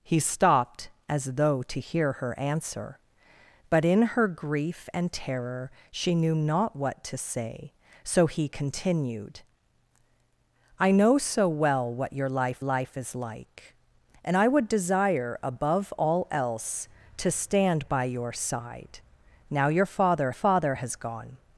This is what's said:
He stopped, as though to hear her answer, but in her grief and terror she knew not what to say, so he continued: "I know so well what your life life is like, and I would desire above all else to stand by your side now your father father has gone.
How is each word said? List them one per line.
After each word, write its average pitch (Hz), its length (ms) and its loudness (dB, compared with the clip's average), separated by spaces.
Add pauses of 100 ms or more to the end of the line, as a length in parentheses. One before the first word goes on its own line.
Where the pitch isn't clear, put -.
He 165 160 2
stopped, - 680 2 (180)
as 139 280 -4
though 147 260 2
to - 180 -6
hear 147 340 -2
her - 260 -6
answer, 139 580 -6 (720)
but 160 160 4
in 185 160 6
her 233 260 2
grief 151 680 -4
and 175 200 -2
terror 127 560 -6 (220)
she - 240 0
knew 160 180 2
not 160 420 0
what 139 280 -4
to - 160 -8
say, - 520 -8 (320)
so - 220 4
he 151 240 -2
continued: 139 920 -4 (1400)
"I 190 100 6
know 208 300 6
so 208 280 2
well 143 460 2
what 123 200 -6
your 135 160 -2
life 131 360 -2
life 131 360 -2
is 131 180 -8
like, 123 640 -12 (480)
and 170 140 0
I 214 100 6
would 262 220 2
desire 185 760 0
above 147 540 -2
all 160 340 0
else 120 560 -4 (300)
to 185 120 0
stand 180 600 0
by 131 160 0
your 120 260 -4
side 120 680 -8 (500)
now 143 180 2
your 175 180 4
father 165 460 2
father 165 440 2
has 123 220 -6
gone. 117 420 -12 (200)